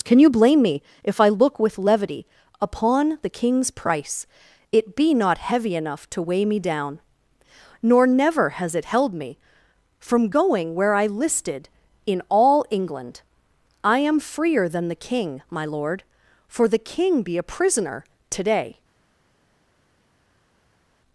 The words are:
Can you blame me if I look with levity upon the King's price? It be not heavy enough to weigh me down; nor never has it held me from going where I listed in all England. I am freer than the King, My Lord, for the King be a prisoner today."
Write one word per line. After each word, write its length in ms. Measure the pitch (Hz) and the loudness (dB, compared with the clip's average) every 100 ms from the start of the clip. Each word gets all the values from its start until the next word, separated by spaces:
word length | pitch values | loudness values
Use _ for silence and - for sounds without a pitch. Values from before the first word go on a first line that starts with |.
Can 160 | - 240 | 4 6
you 100 | 311 | 6
blame 320 | 233 233 311 | 6 4 6
me 200 | 220 143 _ _ | 2 0 _ _
if 160 | - 196 | -6 2
I 100 | 208 | 2
look 300 | 202 269 269 | 4 2 2
with 180 | 220 - | -2 0
levity 500 | 196 214 196 135 - _ _ _ | 0 0 -2 -10 -14 _ _ _
upon 580 | 202 - 226 262 302 311 | -8 -2 0 0 -2 -4
the 80 | 180 | -8
King's 420 | - 240 254 254 | -4 -2 0 -2
price? 540 | - - 156 - - - _ - _ _ | -6 -4 -4 -6 -12 -12 _ -20 _ _
It 240 | 220 214 | 0 0
be 180 | - 320 | 0 2
not 240 | 262 196 165 | 2 0 -2
heavy 380 | - 240 220 | -2 -2 -2
enough 340 | 170 156 143 - | -4 -6 -8 -10
to 100 | - | -8
weigh 260 | 170 180 | -2 -2
me 140 | 208 208 | 0 -2
down; 420 | 180 151 143 156 _ _ _ _ _ - - - | -4 -4 -6 -10 _ _ _ _ _ -20 -20 -4
nor 260 | 226 247 254 | 4 6 6
never 440 | 254 294 320 156 | 4 2 2 0
has 240 | - 175 | -2 -4
it 100 | 165 | -4
held 300 | - 233 277 | -2 0 0
me 240 | 170 131 143 _ _ _ _ _ _ | -4 -12 -14 _ _ _ _ _ _
from 320 | - 240 226 | -2 0 2
going 480 | 285 370 220 165 | 2 2 0 -2
where 200 | 165 202 | -2 0
I 120 | 202 208 | 2 0
listed 600 | 202 320 - - 135 - _ _ _ | -2 -4 -4 -6 -10 -14 _ _ _
in 160 | - 185 - | -4 -4 0
all 360 | 202 254 294 - | 4 4 2 0
England. 500 | 202 180 139 123 - _ _ _ _ _ _ | -4 -4 -8 -12 -18 _ _ _ _ _ _
I 160 | 208 247 | 0 2
am 200 | 294 302 | 2 -2
freer 480 | - - 330 285 180 | -4 -4 0 0 0
than 220 | 170 170 | -2 -6
the 60 | |
King, 480 | 165 - 247 180 131 _ | -8 -6 -4 -4 -8 _
My 160 | 165 | -8
Lord, 380 | 151 151 147 190 _ _ _ _ _ | -6 -6 -6 -6 _ _ _ _ _
for 200 | - 226 | 0 2
the 120 | 226 | 0
King 440 | - - 381 302 | -4 -2 0 0
be 140 | 175 170 | 0 -6
a 60 | |
prisoner 640 | - - 370 247 160 117 _ _ _ | -6 -2 0 0 -4 -8 _ _ _
today." 500 | - 190 208 117 - _ _ _ _ _ _ _ _ _ _ _ _ _ _ _ _ _ _ _ _ _ _ _ | -4 0 -2 -4 -14 _ _ _ _ _ _ _ _ _ _ _ _ _ _ _ _ _ _ _ _ _ _ _